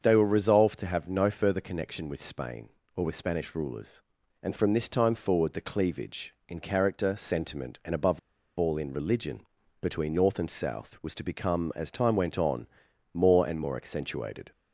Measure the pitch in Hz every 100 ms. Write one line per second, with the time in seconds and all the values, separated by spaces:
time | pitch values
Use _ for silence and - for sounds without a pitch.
0 | 113 110 104 104 101 104 107 - 92 90
1 | 90 95 101 - 101 92 - 87 - -
2 | 78 71 - - 62 58 55 _ _ -
3 | 80 - 90 82 71 82 71 55 52 -
4 | _ _ _ _ 92 - 104 110 - 127
5 | 113 113 - 90 80 - - 101 92 69
6 | 53 - - _ _ 85 - 95 98 -
7 | 98 104 - 85 80 73 64 - - 82
8 | 90 76 _ _ _ - 82 78 71 67
9 | 76 117 73 55 _ _ _ _ 90 -
10 | 78 80 95 - 82 - 71 55 - -
11 | 80 - 90 - 95 87 82 - 78 -
12 | 120 104 92 - 80 62 57 _ _ _
13 | _ 85 92 90 76 80 71 62 - 76
14 | 69 69 55 - - _ _